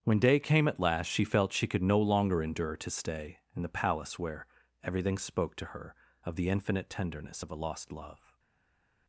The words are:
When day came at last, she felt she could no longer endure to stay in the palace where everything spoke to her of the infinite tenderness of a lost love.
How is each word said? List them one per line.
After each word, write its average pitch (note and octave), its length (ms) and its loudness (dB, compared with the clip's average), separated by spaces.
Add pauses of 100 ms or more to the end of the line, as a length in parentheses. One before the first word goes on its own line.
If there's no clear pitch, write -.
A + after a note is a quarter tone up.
When A2 140 6
day B2+ 220 6
came D3+ 280 4
at - 120 -2
last, E2 260 2
she - 180 0
felt G2 300 2
she - 140 0
could F#2 160 0
no G#2 160 6
longer G2+ 420 4
endure D#2+ 340 -2
to - 140 -10
stay D#2 480 -8 (180)
in F2+ 60 -4
the F2 80 -4
palace D#2+ 480 -2
where D#2+ 300 -6 (340)
everything F#2 380 -2
spoke - 380 -4
to - 80 -8 (120)
her - 160 -14 (300)
of E2+ 120 -6
the F2+ 140 -2
infinite F#2+ 400 -2
tenderness E2 540 -6
of D#2+ 100 -10
a D#2 40 -8
lost D#2 360 -8
love. D#2 420 -14 (760)